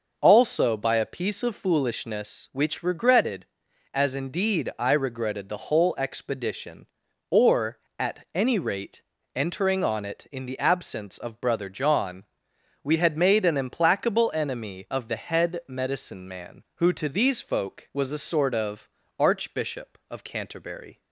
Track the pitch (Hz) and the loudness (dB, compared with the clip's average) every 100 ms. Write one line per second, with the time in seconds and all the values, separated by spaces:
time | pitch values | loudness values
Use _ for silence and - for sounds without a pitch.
0 | _ _ 151 214 247 - 127 107 113 113 | _ _ 8 8 6 2 2 2 2 2
1 | 110 - 185 202 240 208 190 160 131 113 | 0 -4 -4 -2 -4 -2 0 2 2 -2
2 | 113 107 104 - - 131 151 - 175 165 | -6 -4 -4 -6 -6 -2 -2 -2 -4 0
3 | 240 254 131 95 - _ _ _ _ 135 | 4 4 2 -6 -12 _ _ _ _ -2
4 | 139 135 135 151 220 196 113 - 123 147 | 0 -2 -4 -2 0 0 -2 -2 2 2
5 | 131 117 110 104 98 104 - 156 175 - | 0 -2 -2 -4 -6 -10 0 2 2 0
6 | 135 - - 135 117 - 87 85 98 _ | -6 -6 -8 -4 -4 -4 -12 -16 -20 _
7 | _ _ _ 190 247 135 110 - _ - | _ _ _ 4 6 4 0 -6 _ -6
8 | 127 - - 165 240 226 117 98 98 - | -6 -6 -8 -2 0 0 0 -2 -6 -14
9 | _ _ _ 127 156 - 190 190 147 107 | _ _ _ -4 -4 0 0 2 0 -2
10 | 101 - - 135 127 131 143 180 - 113 | -4 -10 -12 -10 -8 -2 2 2 -2 -8
11 | 104 - 120 113 127 113 98 98 143 143 | -6 -8 -8 -2 0 0 -2 0 2 2
12 | 95 92 - _ _ _ _ _ 135 156 | 0 -8 -18 _ _ _ _ _ 0 2
13 | 170 151 180 214 185 147 127 - 170 190 | 2 4 4 4 4 0 -4 0 2 2
14 | 240 208 226 156 147 123 110 95 95 135 | 0 2 2 0 -2 -4 -6 -10 -6 -6
15 | 113 110 - 165 170 170 - 131 131 135 | -4 -8 -2 0 0 -2 -8 -4 -2 -2
16 | - 95 92 92 90 98 _ _ 175 - | -4 -6 -10 -10 -12 -18 _ _ 0 2
17 | 151 139 262 254 - 117 98 - - 143 | -2 0 0 0 -2 -2 -2 -8 -8 -4
18 | 135 147 - 160 139 117 107 104 _ _ | -2 -2 0 2 2 0 -2 -6 _ _
19 | _ - 151 196 - 131 117 - - _ | _ 2 2 2 -4 -4 -4 -8 -14 _
20 | _ 117 - 110 101 95 90 87 85 - | _ -14 -8 -8 -8 -10 -10 -12 -12 -20
21 | _ | _